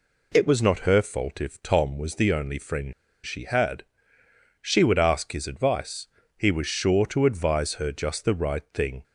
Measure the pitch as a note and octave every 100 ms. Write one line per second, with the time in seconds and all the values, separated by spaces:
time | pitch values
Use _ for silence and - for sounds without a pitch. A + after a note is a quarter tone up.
0 | _ _ _ D3 C#3+ C3 A2 F2+ - G2+
1 | - - C2+ - C#2+ - - F2+ C#2+ C#2
2 | D#2 - G#2+ D#2+ C#2 C#2 - D2+ C2+ -
3 | _ _ - - - B2 F#2 - - _
4 | _ _ _ _ _ _ - - D3+ F2
5 | E2 D#2 - D2+ D2+ C2+ C3+ F#2+ - -
6 | - _ _ _ G#2+ D#2+ - - G2 F#2+
7 | G#2 C#3 C#3 F#2+ E2 D2+ D2 - D2 C#2+
8 | D2+ - - F#2 D2+ D2 _ - C#2 C2
9 | -